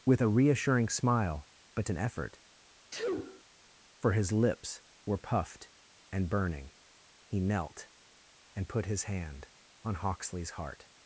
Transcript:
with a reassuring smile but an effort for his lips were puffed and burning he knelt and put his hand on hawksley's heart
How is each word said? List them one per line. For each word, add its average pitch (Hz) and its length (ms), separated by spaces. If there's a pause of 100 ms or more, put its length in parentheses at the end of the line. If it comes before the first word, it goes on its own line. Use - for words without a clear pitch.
with 131 160
a 120 60
reassuring 123 600
smile 104 580 (280)
but - 140
an 92 80
effort 80 420 (1600)
for 117 120
his 98 200
lips 107 500 (240)
were 101 120
puffed - 520 (420)
and 95 180
burning 82 420 (560)
he 104 120
knelt 92 500 (680)
and 98 140
put 107 160
his 98 200
hand 82 440 (360)
on 110 120
hawksley's 90 540
heart - 380 (160)